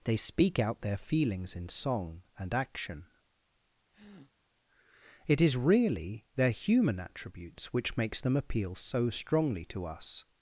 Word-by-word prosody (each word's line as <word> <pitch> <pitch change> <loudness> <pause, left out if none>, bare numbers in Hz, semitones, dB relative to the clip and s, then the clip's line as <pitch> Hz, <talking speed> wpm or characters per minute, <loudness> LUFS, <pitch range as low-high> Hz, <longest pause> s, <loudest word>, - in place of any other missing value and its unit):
They 115 -2 0
speak 170 - +2
out 115 -2 -1
their 100 -1 -3
feelings 105 -5 -2
in 90 0 -10
song 90 - 0
and 95 -2 -8
action. 120 - -5 2.2
It 150 +2 +3
is 155 -6 +6
really 120 - +2
their 130 -2 +3
human 210 - +2
attributes 85 -1 -9
which 125 -1 -1
makes 110 -2 +1
them 130 0 +1
appeal 105 -9 -4
so 120 +3 +2
strongly 125 - +1
to 95 -2 -8
us. 80 -1 -3
115 Hz, 135 wpm, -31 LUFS, 90-135 Hz, 2.2 s, is